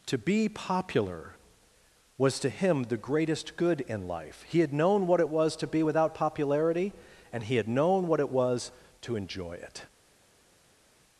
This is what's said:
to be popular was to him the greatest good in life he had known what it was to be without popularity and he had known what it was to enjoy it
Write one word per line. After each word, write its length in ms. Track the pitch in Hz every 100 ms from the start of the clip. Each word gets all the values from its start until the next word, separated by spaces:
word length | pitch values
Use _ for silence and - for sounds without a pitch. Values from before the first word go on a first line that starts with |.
| -
to 100 | 131
be 320 | 165 214 220
popular 840 | 214 - 185 - 123 98 85 80 - - _ _ _ _ _ _ -
was 220 | 135 -
to 100 | 135
him 340 | - 190 147
the 140 | 117 117
greatest 600 | - 156 160 151 - -
good 240 | 175 151
in 260 | - 107 90
life 380 | 82 78 - -
he 120 | 165
had 140 | 156
known 340 | 143 175 208 180
what 120 | 175
it 100 | 156
was 260 | 156 160 151
to 100 | 147
be 140 | 156
without 320 | 156 156 160
popularity 800 | - 156 - 139 147 165 170 196 - - - -
and 120 | 117
he 120 | 101 123
had 120 | 107
known 400 | 123 165 190 175
what 120 | 151
it 100 | 135
was 420 | 127 127 123 - - - _
to 140 | - 110
enjoy 380 | 95 95 85
it 320 | 85 - - - _ _ _ _ _ _ _ _ _ _ _ _